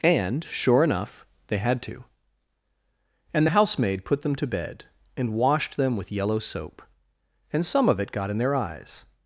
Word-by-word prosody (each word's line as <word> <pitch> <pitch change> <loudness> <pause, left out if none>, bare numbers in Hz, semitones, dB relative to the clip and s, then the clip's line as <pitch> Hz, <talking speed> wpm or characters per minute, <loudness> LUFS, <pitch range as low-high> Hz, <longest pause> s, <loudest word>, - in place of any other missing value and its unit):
And, 155 - +3
sure - - +4
enough, - - -2 0.2
they 105 - -1
had 120 +4 0
to. - - -10 1.3
And 155 +1 +4
the 160 +1 +3
housemaid 205 - +3
put 145 +6 0
them 145 -1 -1
to 145 +1 -2
bed, 125 - -6 0.3
and 120 -4 -2
washed 130 +9 +1
them 130 -3 +2
with 100 0 -8
yellow 105 +2 0
soap, 110 - -8 0.7
and 155 +3 0
some 270 +6 +3
of - - +4
it 100 - -4
got 100 -1 -3
in 105 - -2
their 130 +4 +1
eyes. 85 - -6
125 Hz, 175 wpm, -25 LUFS, 105-150 Hz, 1.3 s, sure